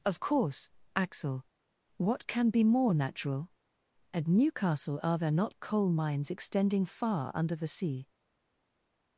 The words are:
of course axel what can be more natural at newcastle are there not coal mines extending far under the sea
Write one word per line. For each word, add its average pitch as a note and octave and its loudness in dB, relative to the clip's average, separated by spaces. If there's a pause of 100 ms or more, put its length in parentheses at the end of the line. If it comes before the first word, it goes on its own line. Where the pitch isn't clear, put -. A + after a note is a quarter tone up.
of G3 -2
course G#3+ 0 (260)
axel C#3+ -4 (540)
what G3 -2
can A#3 0
be A3+ 4
more A#3 4
natural C#3 -2 (600)
at D#3+ -2
newcastle F3 2
are E3 0
there D#3+ 0
not F3 0
coal G#3 0
mines D3+ 0
extending G3 0
far F#3 -4
under E3 0
the D#3+ -6
sea C3+ -6 (1120)